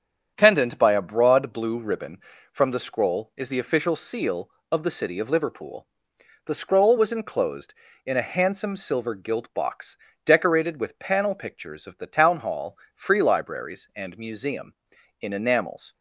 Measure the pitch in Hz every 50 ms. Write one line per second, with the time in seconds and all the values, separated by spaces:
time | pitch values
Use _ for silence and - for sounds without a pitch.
0 | _ _ _ _ _ _ _ - 208 214 202 151 127 120 120 - 123 107 104 101
1 | 92 87 104 113 120 123 127 135 135 123 107 117 113 113 113 120 113 107 92 -
2 | - 71 87 95 _ - - - _ _ _ - 139 131 123 123 - - - -
3 | 104 92 87 101 113 _ _ - 131 - 135 127 117 - - 151 - 175 160 -
4 | - - - 240 175 110 90 87 95 _ _ _ _ _ 160 160 156 170 - -
5 | 117 90 87 92 110 117 147 165 156 120 - - 78 69 - - _ _ _ _
6 | _ _ _ _ _ _ _ _ _ - 151 - - - - 190 202 214 247 226
7 | 220 208 233 226 214 - - 123 95 80 71 71 - - - _ _ _ _ _
8 | _ 131 131 127 110 - - 180 180 190 196 - - 208 196 190 - - 139 127
9 | 110 117 110 98 90 - 113 - - _ _ 87 71 64 - _ - - - _
10 | - _ _ _ _ - 151 165 - 180 165 160 156 170 160 143 113 98 - _
11 | - - 190 196 202 208 185 - - 107 _ - - 82 76 78 - 92 90 _
12 | 90 - - 151 156 170 175 156 120 101 82 71 71 92 - _ - _ _ _
13 | - - 196 208 175 120 98 82 78 - 78 62 62 76 90 - - _ _ 104
14 | 98 92 87 107 113 113 110 104 131 143 127 - - 101 _ _ _ _ _ _
15 | _ _ _ _ - 104 98 101 110 123 123 117 98 73 - - - - _ _